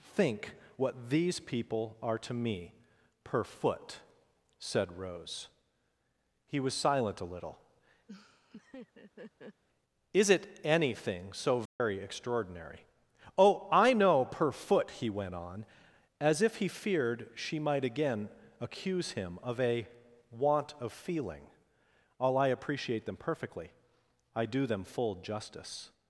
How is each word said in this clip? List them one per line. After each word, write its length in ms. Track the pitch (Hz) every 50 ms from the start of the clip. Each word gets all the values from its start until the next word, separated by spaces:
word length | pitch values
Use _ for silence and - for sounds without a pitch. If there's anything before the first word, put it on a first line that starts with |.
Think 540 | _ - - - 196 139 107 - - - - - - - -
what 340 | - 131 127 - 127 117 117
these 300 | 139 160 175 180 165 -
people 580 | - - 135 120 113 - 113 110 113 110 110 -
are 160 | - 117 113 113
to 140 | - - 123
me 400 | 120 120 117 104 90 87 82 - - - _ _ _ _ _ _ _ _
per 200 | - - 123 104
foot 580 | - - - - 127 87 - - - - - - - - _ _ _ _ _ _ _ _
said 400 | _ - - - 120 98 90 87
Rose. 520 | 92 95 92 87 87 82 - - - - - _ _ _ _ _ _ _ _ _ _ _ _ _ _ _ _ _ _ _
He 120 | _ - 143
was 140 | 131 131 -
silent 460 | - - 151 139 135 117 101 95 -
a 60 | 92
little." 340 | 87 90 87 85 80 73 - _ _ _ _ _ _ _ _ _ - 202 196 - _ _ _ _ _ - 214 _ _ - 262 214 _ _ - - - _ - 165 - _ _ 143 - - _ _ _ _ _ _ _ _ _ _ _ -
Is 160 | 180 214 196
it 300 | 190 160 - - - - -
anything 720 | 151 156 170 160 131 110 - - 120 95 87 92 98 95
so 260 | - - 143 127 123
very 400 | 110 - _ - 123 110 98 95
extraordinary? 840 | 98 101 - - - 123 120 120 104 90 90 85 82 - - - - _ _ _ _ _ _ _ - - _
Oh, 300 | - 190 202 180 - - -
I 220 | 160 180 214 254
know 320 | 262 214 196 190 160 135 127
per 280 | - - - 170 139
foot 380 | 120 - - - 202 170 - -
he 200 | - - 135 113
went 260 | 95 104 98 92 90
on, 300 | 87 87 87 90 104 110 - - - - - _ _ _ _ _ _
as 220 | 147 151 156 143
if 160 | 214 220 -
he 120 | - 202 170
feared 600 | - - - 214 190 160 127 117 120 117 - - -
she 240 | - - - 165 151
might 240 | 151 147 147 139 131
again 460 | 127 113 139 156 139 117 104 104 104 - - - - - _
accuse 500 | 120 - - - - 190 185 180 160 -
him 260 | - 117 95 87 87 90 -
of 160 | 123 120 117
a 280 | 131 120 120 117 107 - - - - - - - _ _
want 420 | 117 113 135 147 147 151 135 - - -
of 140 | 123 110 -
feeling; 560 | - - - 175 160 127 92 76 71 71 - - _ _ _ _ _ _ _ _ _ _ _ _
all 200 | _ 127 131 131
"I 100 | 131 139
appreciate 560 | 135 127 120 - - 147 131 - - 117 110 -
them 140 | - 95
perfectly 540 | - - - 156 - - 110 - 90 82 - _ _ _ _ _ _ _ _ _ _ _ _ _
I 120 | 117 117
do 200 | 110 113 135 139
them 180 | 113 110 95 92
full 320 | - - - 123 110 95
justice. 760 | 90 92 - 104 107 - - - - - - - - - - _ _ _